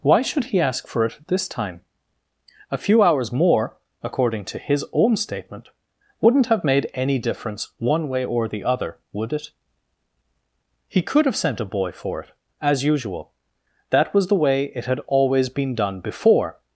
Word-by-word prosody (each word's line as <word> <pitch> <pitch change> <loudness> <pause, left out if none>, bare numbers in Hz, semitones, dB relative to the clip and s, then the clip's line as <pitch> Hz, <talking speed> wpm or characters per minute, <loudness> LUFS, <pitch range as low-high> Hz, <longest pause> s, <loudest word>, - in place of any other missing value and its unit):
Why 155 - +5
should 275 -1 -1
he 210 -8 0
ask 130 -6 0
for 115 -2 0
it 115 - -6
this 190 +1 0
time? 95 - -6 0.9
A - - -1
few 215 +1 +5
hours 140 - +3
more, 130 -3 +2 0.2
according 115 -5 -2
to - - -7
his 145 -1 -1
own 225 0 +4
statement, 215 0 -6 0.5
wouldn't 245 +2 +5
have 225 -1 +2
made 140 -1 +2
any 130 +1 0
difference 110 -2 -5
one 150 +6 0
way 130 -1 -1
or 120 -2 -1
the 105 -2 -7
other, 125 0 -2 0.2
would 110 +5 -4
it? 150 0 -4 1.4
He 185 - +1
could 300 - +3
have 275 - +1
sent 145 -9 -1
a 115 - -2
boy 95 -2 -3
for - - -6
it, - - -22 0.3
as 145 -3 +2
usual. 140 -10 -1 0.6
That - - +3
was 200 -2 +3
the 205 - +3
way 140 -4 +2
it 120 - -6
had 130 0 -1
always 135 -1 +3
been 135 -1 -3
done 100 -4 -2
before. - - +2
135 Hz, 175 wpm, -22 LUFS, 115-170 Hz, 1.4 s, Why